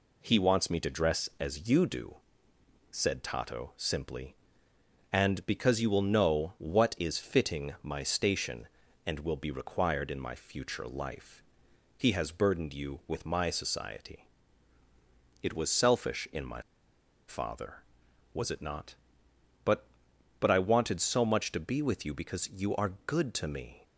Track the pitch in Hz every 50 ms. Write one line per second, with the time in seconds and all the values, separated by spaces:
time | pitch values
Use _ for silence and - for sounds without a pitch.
0 | _ _ _ _ - - 117 104 92 92 95 95 - - 85 82 - 82 67 -
1 | 82 82 78 - - - - - 71 71 71 73 80 110 131 170 185 127 - 62
2 | 55 50 - - _ _ _ _ _ _ _ _ _ _ _ _ _ _ - -
3 | - - 67 65 - - - 64 58 - 60 58 65 - - - - - - 76
4 | 67 - 65 62 65 65 - _ _ _ _ _ _ _ _ _ _ _ _ _
5 | _ _ - 95 98 98 98 92 - - 101 - - 127 120 107 113 110 101 101
6 | 98 98 107 110 98 82 78 76 78 82 - _ - 78 85 107 113 113 - -
7 | 87 80 - - - - - 135 - - 87 76 71 73 73 - - 73 71 71
8 | 71 - - - - 104 95 - - - 62 58 57 - _ _ _ _ _ _
9 | _ 85 80 73 73 82 78 71 - 76 69 65 - - - - 92 85 76 71
10 | 73 71 71 67 64 62 62 - - - - 71 65 - - - - 62 64 67
11 | 69 65 - - - - - - - _ _ _ - _ - _ _ _ _ _
12 | - 127 98 92 80 76 - - 101 101 95 85 82 73 69 71 71 71 69 -
13 | - - 80 - - 80 85 87 87 85 - - - - - - - 50 53 -
14 | - - - - - _ _ _ _ _ _ _ _ _ _ _ _ _ _ _
15 | _ _ _ _ _ _ _ _ - 92 - - 80 - - - 120 123 123 -
16 | - 64 60 - - - - 78 69 62 58 60 - _ _ _ _ _ _ _
17 | _ _ _ _ _ - - - 64 55 57 - - 50 - - _ _ - _
18 | _ _ _ _ _ _ _ 82 - - 76 - 76 76 73 76 - - - _
19 | _ _ _ _ _ _ _ _ _ _ _ _ _ - 107 - - _ _ _
20 | _ _ _ _ _ _ _ _ - 101 95 95 92 95 113 120 117 - 101 85
21 | - - - 127 120 113 110 107 - - - 90 80 - 123 143 151 135 101 -
22 | - 76 71 - 80 - - 87 - - 101 98 95 101 - - 104 98 90 -
23 | _ - 143 165 160 120 - - - 78 73 69 62 60 - - - _ _